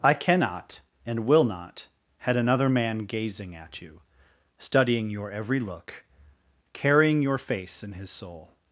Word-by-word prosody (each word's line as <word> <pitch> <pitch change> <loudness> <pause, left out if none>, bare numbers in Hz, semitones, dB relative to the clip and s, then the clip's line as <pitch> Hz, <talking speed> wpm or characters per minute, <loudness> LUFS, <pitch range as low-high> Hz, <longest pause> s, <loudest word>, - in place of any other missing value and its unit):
"I - - +7
cannot 140 - 0 0.2
and 115 -1 -4
will 155 +5 +7
not 90 -7 -7 0.3
had 125 0 0
another 130 +3 +2
man 115 -4 +1
gazing 105 -4 -7
at 80 -1 -15
you, - - -20 0.6
studying 120 -4 +1
your 105 -1 -8
every 110 +6 -2
look, 90 -8 -10 0.7
carrying 150 +1 +4
your 135 -1 +1
face 105 -8 -7
in 100 -1 -12
his 95 0 -12
soul." 85 -4 -14
110 Hz, 145 wpm, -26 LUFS, 100-135 Hz, 0.7 s, I